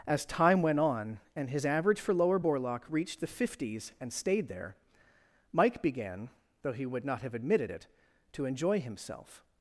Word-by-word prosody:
As 145 -1 +1
time 175 +4 +6
went 155 -2 +3
on, 110 -9 0 0.2
and 140 -4 -4
his 145 +2 -2
average 160 +9 +3
for 210 - +1
Lower 180 +1 +4
Borlock 130 -8 0
reached 160 +2 -2
the 165 - -3
fifties 115 - -4
and 125 -2 -9
stayed 195 - 0
there, - - -10 0.7
Mike 240 +1 +4
began, 110 -3 -3 0.3
though 140 -3 -2
he 135 +2 -6
would 125 +1 -5
not 130 -4 -2
have 130 -2 -7
admitted 135 - +1
it, - - -11 0.5
to 140 - -4
enjoy 170 +10 +1
himself. 110 - -12
145 Hz, 175 wpm, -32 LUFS, 125-175 Hz, 0.7 s, time